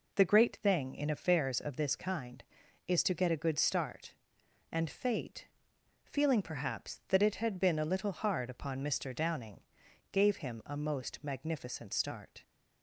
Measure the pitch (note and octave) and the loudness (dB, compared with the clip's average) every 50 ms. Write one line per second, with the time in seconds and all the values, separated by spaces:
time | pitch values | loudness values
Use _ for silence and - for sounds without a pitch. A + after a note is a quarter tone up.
0 | _ _ _ - G3 F#3 G#3 G#3+ A#3 - - - - G3+ F#3+ D#3 C3 C3 C3 D3+ | _ _ _ 2 4 6 8 6 6 6 2 0 2 2 2 2 0 -4 -4 -4
1 | D3+ D3+ D3+ - - - F3+ E3+ C#3 C3+ B2+ - - C#3+ B2+ - D3+ C#3 - - | -2 -2 -2 0 2 2 4 4 4 0 -2 -2 -4 -4 -2 -2 -2 -2 -2 -4
2 | - F#3 F#3 D#3 B2+ B2 B2 - - _ _ - - _ _ _ _ - F3+ D#3+ | -4 -4 -4 -4 -6 -8 -12 -16 -18 _ _ -20 -20 _ _ _ _ 0 0 0
3 | - - F3 - F#3 E3+ E3 D3 - E3 D3+ - - - - F3+ D#3 B2 - - | 2 0 0 2 2 2 2 2 2 0 2 2 -2 0 0 0 -2 -2 -8 -14
4 | - - - _ _ _ _ _ _ _ _ _ _ _ - E3 E3 D#3 - - | -18 -20 -20 _ _ _ _ _ _ _ _ _ _ _ -2 -2 -2 -2 -4 -4
5 | - B3+ A#3 F3 - - _ - - _ _ _ _ _ _ _ _ _ _ _ | -2 -2 -2 -2 -4 -6 _ -16 -18 _ _ _ _ _ _ _ _ _ _ _
6 | _ _ - C#4+ D4 C#4+ C4 G#3+ - - D#3+ C3 C#3+ C3+ A#2 G2+ _ - - - | _ _ 0 2 4 4 4 2 2 -2 -6 -4 -2 -2 -4 -4 _ -12 -14 -14
7 | _ _ - F#3+ G3+ G#3+ - - A#3 A3+ G3 F3 - F3+ D#3+ D#3 D#3 D#3 F#3 F#3 | _ _ 4 4 4 4 2 0 -2 -2 0 2 2 2 4 2 2 0 0 0
8 | - G#3 F3 - - G#3+ F3+ C3+ B2 A2+ B2+ - - C#3+ C3 C3+ C3+ D3 - - | 0 -4 -4 0 -2 0 0 0 -2 -4 -6 -6 -6 -4 -4 -2 -2 -2 -2 -2
9 | - C3+ B2 C#3 D#3 E3+ E3 C3+ A#2 A2 F#2+ D2+ _ _ _ _ _ - - _ | -4 -6 -4 -2 -2 0 -2 -2 -6 -10 -14 -16 _ _ _ _ _ -20 -20 _
10 | _ _ - F#3+ G3+ G#3 F#3+ - - B2+ A2+ A#2 - - C#3+ D3 D3 D3+ D3 C3+ | _ _ 2 4 4 4 4 2 -4 -6 -6 -6 -6 -6 -4 -2 0 0 -2 -2
11 | B2 - - - - D3 C3+ B2+ - D#3+ D#3+ - - A#2+ - - B2 G2 - - | -4 -8 -10 -8 -6 -6 -6 -4 -2 -4 -4 -4 -4 -8 -8 -8 -10 -6 -6 -4
12 | - D3 B2 G#2+ G2 _ _ - - _ _ _ _ _ _ _ | -4 -4 -6 -8 -12 _ _ -20 -20 _ _ _ _ _ _ _